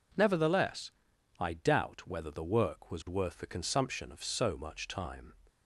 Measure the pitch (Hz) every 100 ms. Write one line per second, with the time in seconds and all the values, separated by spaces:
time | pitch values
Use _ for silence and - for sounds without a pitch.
0 | _ - 202 180 156 185 120 - - _
1 | _ _ _ _ 87 85 - 143 - -
2 | - - 78 76 82 113 95 - - 85
3 | - 92 90 - - 92 - 139 127 -
4 | 69 69 - - 117 71 76 - - -
5 | 82 65 65 - - _